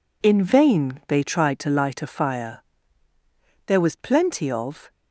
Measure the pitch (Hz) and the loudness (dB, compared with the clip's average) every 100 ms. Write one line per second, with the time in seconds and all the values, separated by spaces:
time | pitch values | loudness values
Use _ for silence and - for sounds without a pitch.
0 | _ _ 214 208 185 262 302 190 135 135 | _ _ 2 2 4 4 4 2 0 -6
1 | - 147 139 - 151 135 147 143 139 - | -4 -2 -2 -2 -2 -2 -2 -2 -2 -6
2 | 147 - 143 127 113 117 _ _ _ _ | -14 -4 -4 -4 -8 -12 _ _ _ _
3 | _ _ _ _ _ _ - 196 170 - | _ _ _ _ _ _ 0 2 2 -2
4 | - 277 359 - 143 120 120 151 - _ | 0 2 2 -2 -4 -4 -6 -12 -20 _
5 | _ | _